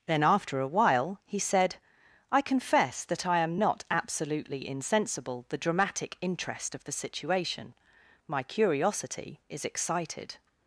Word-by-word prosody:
Then 155 -3 +3
after 155 -5 +4
a 135 - 0
while 190 - +3
he 205 - -4
said 185 -1 +3 0.6
'I 270 - +6
confess 270 +2 +2
that 175 +1 -3
I 175 -1 +4
am 165 +4 0
not 210 - +2
absolutely 150 -4 -2
insensible 135 - -1
the 150 - -3
dramatic 170 +6 0
interest 180 -4 -4
of 140 - -11
the 145 - -11
situation. 175 +5 -2 0.5
My 140 -4 -2
curiosity 205 +3 0
is - - -8
excited. 170 - -3
170 Hz, 135 wpm, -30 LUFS, 145-200 Hz, 0.6 s, I